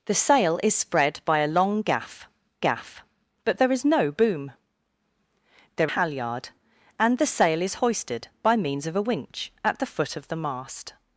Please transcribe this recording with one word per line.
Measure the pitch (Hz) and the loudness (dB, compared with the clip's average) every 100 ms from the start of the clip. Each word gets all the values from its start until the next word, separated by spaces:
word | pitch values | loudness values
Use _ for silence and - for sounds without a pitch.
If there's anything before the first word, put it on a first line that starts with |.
The | - | -2
sail | 196 - 285 175 165 | -2 4 4 4 2
is | 214 | 0
spread | - - 165 143 - | 0 0 2 2 0
by | - 156 | 0 2
a | 151 | 4
long | 165 196 214 | 2 2 0
gaff | 202 123 - - - _ _ _ | 0 -2 -4 -18 -20 _ _ _
gaff, | 147 117 - - _ _ _ _ - | 0 0 -6 -20 _ _ _ _ -4
but | - | 2
there | 254 | 2
is | 254 285 | 2 2
no | 311 151 | 2 0
boom. | 147 226 160 139 - _ _ _ _ _ _ _ _ _ _ _ - | 2 0 0 -8 -16 _ _ _ _ _ _ _ _ _ _ _ -2
There | |
halyard, | 156 - 170 139 120 120 - _ _ _ _ - | 0 0 -2 -2 -4 -6 -10 _ _ _ _ 0
and | 226 247 | 0 2
the | 302 | 0
sail | - 180 160 | 4 2 2
is | 190 | -2
hoisted | - 240 220 - 117 - _ | 0 -2 -2 -6 -8 -10 _
by | 220 233 | 2 2
means | 156 139 151 | 0 -2 -2
of | |
a | 175 | -2
winch | 208 185 - - - _ | -2 -4 -6 -14 -14 _
at | - - | -4 -4
the | 254 | -6
foot | - 147 151 | -4 -4 -4
of | - | -8
the | 165 | -6
mast. | 151 127 131 - - _ _ | -6 -6 -10 -16 -16 _ _